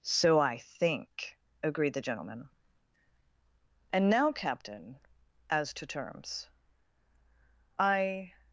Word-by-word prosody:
"So 160 Hz, -3 st, +6 dB
I 140 Hz, -5 st, +3 dB
think," 165 Hz, +6 st, -3 dB, 0.2 s
agreed 150 Hz, -2 st, 0 dB
the 135 Hz, -, -5 dB
gentleman. 120 Hz, +5 st, -7 dB, 1.4 s
"And 190 Hz, +1 st, +4 dB
now, 270 Hz, +8 st, +6 dB
captain, 125 Hz, -, -7 dB, 0.5 s
as 150 Hz, -3 st, +1 dB
to -, -, -10 dB
terms?" -, -, -8 dB, 1.3 s
I 190 Hz, -1 st, +2 dB
155 Hz, 90 wpm, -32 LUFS, 140-190 Hz, 1.4 s, So